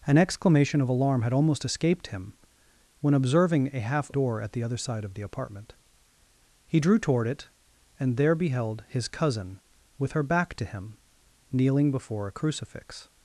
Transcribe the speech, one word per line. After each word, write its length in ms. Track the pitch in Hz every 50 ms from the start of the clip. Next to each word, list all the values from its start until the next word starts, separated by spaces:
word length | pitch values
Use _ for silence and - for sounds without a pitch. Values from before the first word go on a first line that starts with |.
| -
An 100 | - 139
exclamation 640 | 156 185 - - - - 190 156 143 143 - - 147
of 80 | 135 123
alarm 320 | 127 123 135 139 135 123
had 120 | 110 120 127
almost 300 | 135 151 160 147 - -
escaped 440 | 127 - - 160 165 175 175 -
him, 260 | - - 95 92 101 - _ - _ _ _ _ _ _ _ _ _ _ _
when 120 | 143 147 143
observing 560 | 139 131 123 135 170 180 175 170 147 135 143 139
a 60 | 131
half 320 | 104 113 143 151 120 -
door 320 | - 143 135 123 113 107
at 100 | 110 107
the 120 | - 120 117
other 140 | 117 123
side 260 | 117 - - 120 110 104
of 100 | 101 95
the 80 | 101
apartment, 520 | 104 98 - - 127 117 104 101 107 - - _ _ _ _ _ _ _ _ _ _ _ _ _ _ _ _ _ _
he 120 | _ - 160
drew 180 | 139 175 214
toward 300 | 226 - 151 131 120 113
it, 220 | 113 135 - - - _ _ _ _ _ _ _ _ _ _
and 180 | 135 131 120
there 180 | 123 143 156 170
beheld 480 | 160 180 160 127 123 117 110 110 110 -
his 200 | _ - 123 113
cousin, 520 | - - - 170 151 120 107 95 90 95 - _ _ _ _ _ _ _
with 140 | - 135 131
her 120 | - 156 147
back 300 | 135 170 175 175 - -
to 100 | - 113
him, 320 | - - 98 92 110 107 _ _ _ _ _ _ _ _ _ _ _
kneeling 400 | 131 127 131 135 135 143 147 147
before 360 | 131 127 - - 110 104 101
a 40 | 101
crucifix. 760 | - - - 156 147 - 110 - - - - - - - - _ _ _